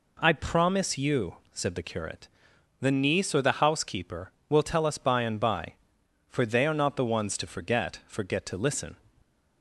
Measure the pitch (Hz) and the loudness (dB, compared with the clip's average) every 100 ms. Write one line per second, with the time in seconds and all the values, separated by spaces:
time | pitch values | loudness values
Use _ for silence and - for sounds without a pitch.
0 | _ - 160 160 - 170 175 190 180 - | _ 2 2 2 0 2 2 2 -2 -2
1 | 139 143 85 - _ - 101 90 - 92 | 0 0 -2 -8 _ -4 -4 -4 -8 -8
2 | 80 - - _ - _ _ _ 131 139 | -8 -10 -18 _ -20 _ _ _ 0 2
3 | 139 175 190 147 131 - 151 156 - 101 | 2 2 2 2 2 4 2 2 -4 -6
4 | - 85 90 _ _ 151 - 165 156 - | -8 -10 -12 _ _ 2 2 0 0 0
5 | 135 123 117 107 117 92 - - _ _ | 0 2 0 0 0 0 -6 -16 _ _
6 | _ _ _ - 117 117 147 156 143 - | _ _ _ -2 2 2 2 2 0 0
7 | 120 113 104 - 98 - 87 120 95 - | 0 2 0 -4 -6 -8 0 0 0 -8
8 | - - 98 101 - 90 131 - 78 - | -10 -8 -2 -4 -4 -2 -2 -2 -8 -14
9 | _ _ _ _ _ _ | _ _ _ _ _ _